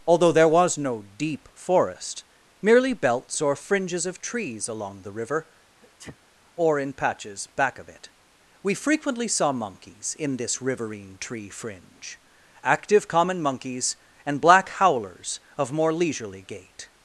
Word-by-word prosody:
Although 170 0 +7
there 160 0 +7
was 170 0 +5
no 125 -7 -4
deep 150 -3 -5
forest, 180 - -1 0.4
merely 245 +6 +6
belts 125 - -1
or 140 -2 +2
fringes 180 +3 -1
of 185 0 -8
trees 120 - -5
along 100 -3 -10
the 100 - -13
river, 140 +10 -5 1.1
or 160 -4 +2
in 140 0 -5
patches 105 -5 -5
back - - -1
of - - -18
it, - - -20 0.5
we 200 +1 +1
frequently 280 -2 -1
saw 185 -7 +2
monkeys 105 -2 -7
in 145 -5 -4
this 120 0 -2
riverine 110 -7 -6
tree 110 -5 -9
fringe 95 -2 -13 0.4
active 210 0 +3
common 170 +2 +2
monkeys 130 -4 -2 0.3
and 145 -1 -3
black 185 +4 +8
howlers - - 0 0.2
of 140 -2 -3
more 160 +1 +1
leisurely 130 - -3
gait. 95 - -16
145 Hz, 140 wpm, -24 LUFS, 115-175 Hz, 1.1 s, black